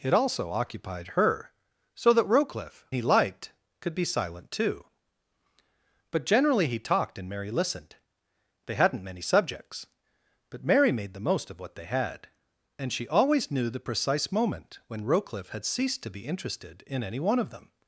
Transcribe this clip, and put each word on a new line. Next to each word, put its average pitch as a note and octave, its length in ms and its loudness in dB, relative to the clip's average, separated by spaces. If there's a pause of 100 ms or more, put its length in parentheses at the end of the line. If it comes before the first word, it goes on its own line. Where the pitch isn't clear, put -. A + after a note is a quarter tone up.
It C3 120 2
also G3+ 360 2
occupied F2+ 600 -4
her, F3+ 420 2 (420)
so - 200 4
that A3 140 4
Rowcliffe, G3 640 0
he C3 100 0
liked, C3 520 2 (280)
could D#3+ 140 -4
be F3 100 0
silent E2+ 460 -4
too. G#3 340 -2 (1300)
But D3 140 -2
generally A#3+ 420 4
he A#2+ 120 0
talked E3+ 380 0
and F#2 120 -6
Mary G2+ 220 -6
listened. A#2+ 440 -4 (680)
They A2+ 100 -6
hadn't C3 280 2
many F#2 180 -10
subjects. - 680 0 (600)
But B2 160 -12
Mary F#3+ 260 4
made G#2 220 -4
the G2 80 -10
most D#3 280 0
of F2 100 -14
what F2+ 160 -10
they E2+ 100 -12
had. G#2+ 420 -4 (500)
And C3 140 -6
she - 160 -6
always C4 440 2
knew B2+ 180 2
the A#2+ 100 -6
precise C3+ 520 -2
moment F#3+ 560 -2
when G#2+ 180 -6
Rowcliffe A#2+ 440 -2
had G#2+ 160 -8
ceased - 380 -2
to G2+ 80 -6
be G2 160 -10
interested F#2 600 -8
in C3 160 -4
any G#2 160 -4
one G#3 200 2
of C#3+ 120 -4
them. - 200 -18 (180)